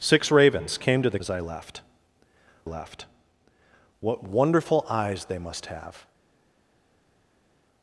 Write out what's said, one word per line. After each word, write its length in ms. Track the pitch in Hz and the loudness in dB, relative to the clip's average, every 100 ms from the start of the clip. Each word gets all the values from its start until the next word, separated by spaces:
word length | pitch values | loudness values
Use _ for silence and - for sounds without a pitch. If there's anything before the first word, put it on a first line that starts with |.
Six 280 | - 156 - | 4 4 6
ravens 480 | 147 143 117 - - | 6 6 4 -6 -4
came 240 | - 131 | 0 2
to 80 | 127 | 2
the 80 | 101 | -2
as 140 | 92 | -4
I 100 | 92 | -6
left 400 | 82 80 - - _ _ _ _ _ _ _ _ | -6 -10 -14 -20 _ _ _ _ _ _ _ _
left. 400 | 82 80 78 - - _ _ _ _ _ _ _ _ _ | -12 -12 -12 -16 -20 _ _ _ _ _ _ _ _ _
What 240 | 107 120 | -4 -4
wonderful 600 | 98 104 147 165 - 156 - | -2 2 4 2 2 0 2
eyes 360 | 113 104 95 - | -2 -2 -4 -6
they 120 | 92 | -8
must 300 | 85 - - | -8 -12 -12
have! 400 | 80 80 - - _ _ _ _ _ _ _ _ _ _ _ _ _ _ _ _ _ | -14 -14 -18 -20 _ _ _ _ _ _ _ _ _ _ _ _ _ _ _ _ _